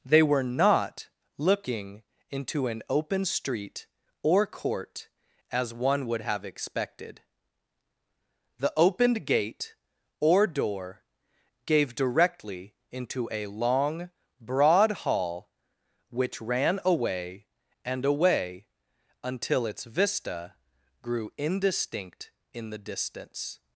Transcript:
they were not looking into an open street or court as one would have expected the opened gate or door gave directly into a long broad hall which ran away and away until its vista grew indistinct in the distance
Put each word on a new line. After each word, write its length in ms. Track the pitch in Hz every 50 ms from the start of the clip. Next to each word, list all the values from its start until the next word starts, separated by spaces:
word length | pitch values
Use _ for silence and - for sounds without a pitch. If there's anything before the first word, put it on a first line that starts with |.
| _
they 200 | 131 147 160 160
were 200 | 147 143 139 127
not 680 | 123 123 139 180 214 185 123 101 98 - - - _ _ _ _ _ _
looking 640 | - 147 175 202 196 - 135 117 107 98 98 101 107 _ _ _ _ _ _
into 380 | 139 135 117 - - 151 131
an 140 | 120 113 113 - -
open 360 | 131 151 156 _ 196 190 190
street 640 | - - - - 139 127 107 101 - _ - - _ _ _ _ _ _ _ -
or 240 | 156 175 196 208
court 640 | - - - - 135 110 95 95 _ _ - - _ _ _ _ _ _ _ _ _
as 220 | - 123 127 113 117
one 340 | 120 123 135 139 143 135
would 140 | 117 117 110
have 220 | 107 117 107 101 95
expected 800 | 98 - - - - _ 117 107 - _ - 90 90 92 - _ _ _ _ _ _ _ _ _ _ _ _ _ _ _ _ _ _ _ _ _ _ _ _ _ _ _
the 160 | _ 127 143 -
opened 480 | 151 170 185 185 - 247 247 240 220 147
gate 500 | - 131 113 104 110 - _ - - - _ _ _ _ _ _ _ _ _
or 260 | 151 156 175 196 208
door 560 | 196 143 139 123 107 101 95 92 92 95 _ _ _ _ _ _ _ _ _ _ _ _ _ _
gave 300 | - 156 151 143 127 120
directly 800 | - 135 127 123 147 170 180 - - - 107 95 90 92 104 _ _ _ _
into 380 | - 127 127 - - 131 117 -
a 160 | 110 107 104
long 640 | 101 101 107 117 120 127 135 143 147 160 170 175 180 _ _ _ _ _ _
broad 520 | 117 110 131 135 143 151 170 190 214 214
hall 580 | 202 - - 143 117 98 92 87 85 90 - _ _ _ _ _ _ _ _ _ _ _ _ _
which 320 | 120 120 127 123 - -
ran 380 | 113 113 123 127 139 160 190 196 -
away 600 | 185 175 143 120 104 92 90 90 90 92 101 _ _ _ _ _ _ _ _ _
and 220 | 127 131 131 127
away 640 | 139 147 147 170 185 160 110 92 90 90 87 - _ _ _ _ _ _ _ _ _ _ _ -
until 420 | 127 131 123 - - 151 131 120
its 200 | 110 104 - -
vista 680 | 117 113 156 202 196 - - _ 101 90 85 87 90 _ _ _ _ _ _ _ _ _ _
grew 300 | - 120 120 117 110 107 _
indistinct 920 | - 143 156 185 196 185 196 - - - _ - 107 95 90 _ _ - - _ _ _ _ -
in 160 | 120 113 110
the 100 | 107 104
distance 840 | 101 104 98 - - - - 98 95 - - - - - - _ _ _ _